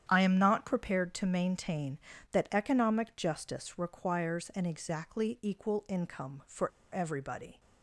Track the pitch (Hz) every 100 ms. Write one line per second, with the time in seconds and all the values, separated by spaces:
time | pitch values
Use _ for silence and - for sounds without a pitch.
0 | - 185 190 185 196 226 - 247 - 190
1 | 180 - 190 180 180 185 - 156 143 143
2 | - - - 190 - 202 - 262 226 220
3 | 226 - 180 147 - 131 - - 175 -
4 | 185 175 165 170 - 196 175 156 - 160
5 | 165 226 220 240 208 190 220 208 - 185
6 | 170 - 131 139 - - 190 _ _ 190
7 | 165 143 135 123 - - _ _